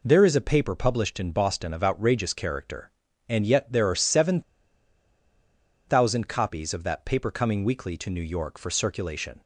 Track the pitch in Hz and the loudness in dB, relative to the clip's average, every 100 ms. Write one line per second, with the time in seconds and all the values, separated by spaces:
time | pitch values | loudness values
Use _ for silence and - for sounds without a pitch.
0 | 117 165 202 139 - 151 135 90 123 123 | 6 6 6 4 2 0 0 0 0 0
1 | 104 - 90 80 98 - 85 82 95 95 | -4 -4 -4 0 0 -2 -6 -2 -2 2
2 | 113 123 90 - 87 71 - - - _ | 2 2 -2 -6 -6 -6 -8 -14 -14 _
3 | _ _ - 113 104 135 - 120 101 90 | _ _ -4 -2 2 2 2 0 0 0
4 | - 151 160 180 - _ _ _ _ _ | 2 2 2 0 -4 _ _ _ _ _
5 | _ _ _ _ _ _ _ _ _ 135 | _ _ _ _ _ _ _ _ _ 2
6 | 120 120 110 - 107 80 78 90 85 78 | 4 0 -4 -2 -4 -4 -8 -6 -4 -6
7 | - 131 110 - 117 104 101 127 95 85 | -2 -2 -4 -2 -2 0 -2 -2 -6 -8
8 | - 90 82 85 76 - 90 - 107 95 | -6 -6 -4 -6 -6 -8 -6 -4 -4 -4
9 | 87 76 - - | -8 -8 -10 -12